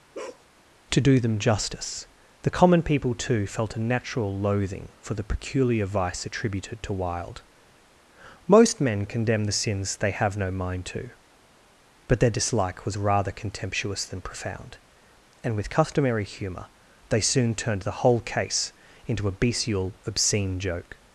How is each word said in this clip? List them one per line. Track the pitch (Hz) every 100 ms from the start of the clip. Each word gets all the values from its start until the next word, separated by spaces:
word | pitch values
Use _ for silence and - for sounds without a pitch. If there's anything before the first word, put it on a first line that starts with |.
| _ - - - _ _ _ _ -
To | -
do | 131 135
them | 117 110
justice, | 117 104 - - - - - _ - _
the | -
common | - 180 175
people, | - 147 123
too, | 117 - 117 98
felt | - 110 113
a |
natural | 113 123 - - 101 98
loathing | 101 101 95 95 - -
for | -
the | 107
peculiar | - - - 135 123 113 98
vice | 101 90 - -
attributed | - 113 98 - -
to | -
Wilde; | 95 90 87 87 113 - _ - _ _ _ _ - - - -
most | 208 233 -
men | 135 101 101
condemn | 117 113 110
the | 104
sins | - - 98 95 -
they | 104
have | - 107 101
no | 95
mind | 95 90 92 92
to; | 113 123 - _ _ _ - _ _ _ _ -
but | 127
their | 123
dislike | - - 113 92 - -
was | 98
rather | 101 101 98
contemptuous | - 101 - 95 - 101 95 -
than | 92
profound, | - - - 98 - - _ - - - _ -
and | 127 107
with | 98
customary | - 156 - 135 113
humour | 98 - 98 87 101 - - - -
they | 117
soon | - 139 117 107
turned | - 101
the | 98 - 127
whole | 117
case | - 120 95 - - - - - -
into | 107 101
a |
bestial, | 95 123 113 - 98 92 - -
obscene | 104 - 107 98 92
joke. | 95 85 - - -